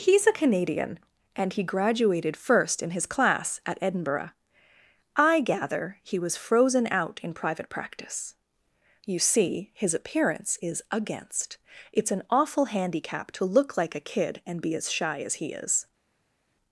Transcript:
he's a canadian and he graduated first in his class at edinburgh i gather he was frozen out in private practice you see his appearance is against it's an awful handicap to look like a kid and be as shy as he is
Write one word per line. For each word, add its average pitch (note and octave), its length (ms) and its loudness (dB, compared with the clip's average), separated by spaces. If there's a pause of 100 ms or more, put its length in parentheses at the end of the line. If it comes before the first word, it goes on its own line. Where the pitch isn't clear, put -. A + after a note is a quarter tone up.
he's G4 240 6
a A4 60 10
canadian G3+ 640 0 (380)
and F#3 180 0
he G#3+ 80 0
graduated F#3+ 720 2
first - 460 2
in E3+ 80 -4
his F3 160 -2
class - 640 0
at F3 140 -4
edinburgh F3 500 -2 (840)
i D#4+ 260 4
gather F3+ 600 -2
he - 160 -4
was E3+ 240 -4
frozen B3 480 4
out F3+ 320 -2
in E3+ 140 -8
private - 340 -4
practice - 640 -10 (720)
you F3+ 140 -2
see F3 560 2
his - 180 0
appearance - 680 -2
is E3+ 280 -6
against - 680 -6 (340)
it's G#3+ 200 0
an F#3+ 180 -2
awful C#4+ 360 2
handicap F3+ 680 -4
to - 140 -2
look C4 300 4
like E3 180 0
a D#3 120 -8
kid - 400 -2
and E3+ 160 -6
be D#3+ 120 -2
as - 160 -4
shy D3+ 300 -4
as - 140 -6
he - 180 -6
is - 360 -4 (840)